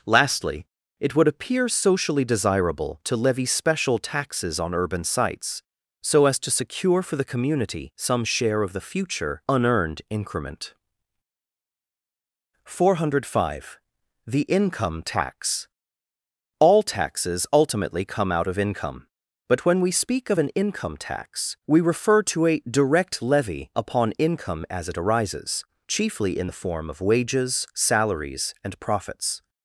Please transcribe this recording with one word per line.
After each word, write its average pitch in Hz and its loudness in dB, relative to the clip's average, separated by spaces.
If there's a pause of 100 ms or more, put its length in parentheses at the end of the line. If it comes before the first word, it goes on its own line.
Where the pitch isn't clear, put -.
Lastly, 104 2 (340)
it 135 -2
would 151 6
appear 254 0
socially 180 2
desirable 92 0
to - -2
levy 123 2
special 139 0
taxes 92 -6
on 85 -2
urban 87 -2
sites, - -4 (380)
so 147 4
as 135 2
to - -6
secure 180 0
for 175 -6
the 139 -2
community 120 -2
some 123 -2
share 107 0
of 90 -4
the 95 -4
future - -6
unearned 120 2
increment. 85 -8 (1900)
Four 185 2
hundred 147 0
five. 78 -4 (460)
THE 135 0
INCOME 117 0
TAX. - -4 (920)
All 196 8
taxes 87 -4
ultimately 104 2
come 95 -2
out 85 2
of 92 -2
income, 85 -4 (400)
but - 2
when 180 4
we 180 2
speak - -2
of 190 2
an 147 0
income 185 -4
tax - -10 (100)
we 151 6
refer 180 4
to 160 0
a 160 2 (100)
direct 139 2
levy 113 0
upon 113 0
income 98 -2
as 87 -6
it 85 -6
arises, 98 -2 (240)
chiefly 151 -2
in 92 -4
the 90 -8
form 80 -6
of 76 -10
wages, 123 0
salaries, 85 0 (100)
and - -8
profits. - -6 (240)